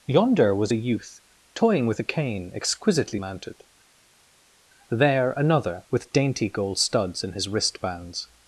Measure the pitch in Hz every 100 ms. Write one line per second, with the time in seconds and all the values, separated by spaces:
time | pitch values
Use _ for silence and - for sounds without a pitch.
0 | - 143 240 214 107 98 104 113 120 110
1 | - - _ _ _ - 226 180 117 110
2 | - - 139 101 90 104 - - - 160
3 | 110 107 95 92 - - - _ _ _
4 | _ _ _ _ _ _ _ _ _ 113
5 | 143 135 127 139 147 156 92 87 - 123
6 | - 143 139 123 104 - 98 95 - 120
7 | 95 87 98 92 98 104 - - 95 87
8 | 87 87 - _